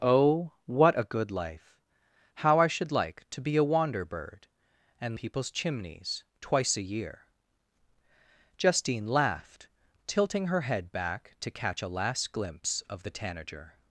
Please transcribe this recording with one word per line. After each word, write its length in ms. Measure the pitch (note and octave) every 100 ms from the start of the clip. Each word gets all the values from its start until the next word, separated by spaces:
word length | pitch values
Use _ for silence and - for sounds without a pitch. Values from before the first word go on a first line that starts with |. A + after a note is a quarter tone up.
"Oh, 500 | B2+ C3 C#3+ D#3+ E3+ _
what 320 | - B2 D#3+ B2+
a 60 |
good 260 | A2 A2+ G#2
life 480 | F#2+ E2 E2 _ _ _ _ _ _ _
how 220 | - D#3 D#3
I 80 |
should 260 | E3 - D#3+
like 380 | C#3 E2 - _
to 100 | -
be 160 | C3+
a 80 | D3+
wander 400 | D3 D#3+ D#3+ G#2+
bird, 440 | E2+ E2+ D2+ - _ _ _ _ _ _
and 200 | A#2+
people's 380 | A2 A2 C3+ B2+
chimneys 720 | - E3+ C3 F2+ D#2 - - _ _
twice 340 | - C#3 B2+
a 60 | -
year!" 460 | F#2+ G#2+ E2+ - _ _ _ _ _ _ _ _ _ _ _ _ _ -
Justine 500 | F#3 E3+ - A#2+ G#2
laughed, 600 | C3+ C3+ D#2 - - - _ _ _ -
tilting 400 | - G3+ G3+ F#3
her 140 | F3+
head 300 | B2+ A2 F2
back 440 | F#2 F2 F2+ - _
to 100 | A#2
catch 320 | - G#2+ F2
a 40 | F#2
last 440 | F2+ G#2 B2+ -
glimpse 500 | A2+ F#2+ D#2+ - - -
of 140 | F#2+
the 80 | G2
tanager. 680 | - G2 E2+ D2+ D2+ D#2 _ _